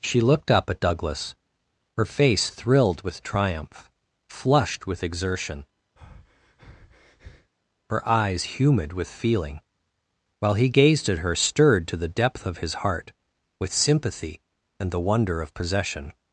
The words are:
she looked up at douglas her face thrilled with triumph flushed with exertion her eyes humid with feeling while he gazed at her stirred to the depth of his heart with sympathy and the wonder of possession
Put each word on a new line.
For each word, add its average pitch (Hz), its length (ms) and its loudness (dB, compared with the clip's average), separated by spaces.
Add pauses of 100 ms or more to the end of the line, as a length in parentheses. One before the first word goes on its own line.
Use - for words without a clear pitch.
she - 180 0
looked 131 300 2
up 104 200 4
at 92 100 -4
douglas 82 560 -2 (600)
her 110 100 0
face 135 440 2
thrilled 120 540 2
with 90 180 -8
triumph 92 680 -4 (380)
flushed - 600 0
with 92 160 -4
exertion 85 600 -6 (2250)
her 110 180 -4
eyes 104 520 0
humid 107 340 2
with 90 140 -4
feeling 82 520 -2 (800)
while 104 140 0
he 123 160 2
gazed 143 400 4
at 90 120 0
her 85 140 -2
stirred 107 540 4
to - 80 -6
the 82 120 -4
depth - 380 -2
of 92 120 -4
his 82 180 -6
heart - 380 -4 (460)
with 95 120 -4
sympathy 107 680 -2 (360)
and 92 140 -4
the 90 80 -2
wonder 95 400 0
of 80 140 -8
possession 85 600 -4 (180)